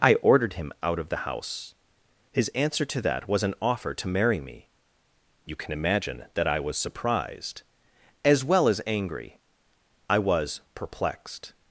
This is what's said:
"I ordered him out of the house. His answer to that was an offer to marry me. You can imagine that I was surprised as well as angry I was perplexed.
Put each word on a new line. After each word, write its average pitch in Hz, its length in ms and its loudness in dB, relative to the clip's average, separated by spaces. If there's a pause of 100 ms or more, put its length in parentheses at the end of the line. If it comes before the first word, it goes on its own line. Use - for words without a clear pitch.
"I 127 140 8
ordered 117 380 6
him 76 180 -6 (100)
out 85 180 0
of 80 100 -6
the - 80 -2
house. - 580 -8 (560)
His 120 240 0
answer 147 300 0
to 135 160 -6
that 71 260 -2
was 101 160 2
an 98 180 0
offer 117 320 -2
to - 140 -6
marry 98 320 2
me. 64 280 -14 (800)
You 78 100 -10
can - 160 -10
imagine 78 640 -2
that 82 140 0
I 76 120 0
was 73 180 -4
surprised - 880 -4 (600)
as 143 220 6
well 165 220 4
as 104 180 2
angry 85 520 -4 (720)
I 101 100 6
was 87 420 0 (140)
perplexed. - 760 -6 (160)